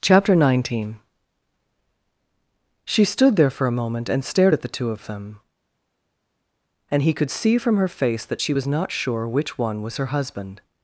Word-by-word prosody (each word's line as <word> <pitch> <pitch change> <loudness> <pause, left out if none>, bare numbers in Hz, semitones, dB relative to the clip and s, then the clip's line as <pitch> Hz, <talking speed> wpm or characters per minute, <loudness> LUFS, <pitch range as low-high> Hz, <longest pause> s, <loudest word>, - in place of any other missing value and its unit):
CHAPTER 195 +1 +6
NINETEEN 120 -8 +1 1.9
She 210 - +3
stood 255 +5 +4
there 155 -7 +5
for 130 0 -2
a 120 -1 -2
moment 115 0 -4
and 135 -1 -1
stared 190 0 +4
at - - +2
the 125 - -7
two 120 -1 -4
of 110 -1 -9
them, 105 0 -11 1.5
and 145 -1 +1
he 160 +1 +3
could 145 -2 -2
see 225 +1 +1
from 235 -4 +1
her 190 -1 +2
face 120 -10 -3
that - - -5
she 145 - 0
was 140 -1 -2
not 155 +7 -2
sure 115 -3 -3
which 140 +6 -3
one 110 -3 -3
was 115 +2 -8
her 135 0 -4
husband. 100 -9 -6
135 Hz, 175 wpm, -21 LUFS, 115-160 Hz, 1.9 s, CHAPTER